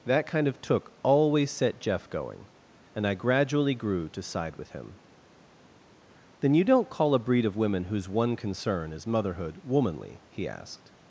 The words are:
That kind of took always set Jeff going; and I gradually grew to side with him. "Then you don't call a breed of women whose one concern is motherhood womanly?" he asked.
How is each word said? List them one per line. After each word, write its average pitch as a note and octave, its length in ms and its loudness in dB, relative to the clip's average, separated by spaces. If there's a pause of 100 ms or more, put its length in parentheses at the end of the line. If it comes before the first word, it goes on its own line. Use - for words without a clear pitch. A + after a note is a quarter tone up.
That C#3 200 2
kind D3+ 220 0
of C3 140 -2
took - 420 -2
always D3 480 4
set - 280 0
Jeff F#2+ 300 -2
going; A#1 400 -8 (460)
and G#2+ 100 -2
I G2+ 80 2
gradually C3+ 640 0
grew G2 340 -2
to - 120 -10
side E2 340 -6
with - 140 -12
him. C#2+ 300 -14 (1400)
"Then C#3 140 4
you E3 100 6
don't B3 260 4
call D3+ 240 2
a B2+ 60 4
breed A#2+ 260 2
of G2 100 0
women G#2 300 0
whose F#2+ 240 -4
one A#2 260 0
concern F#2 580 -4
is D2+ 120 -12
motherhood F#2 580 -2
womanly?" G2+ 640 -2
he F2+ 200 -8
asked. - 460 -14 (160)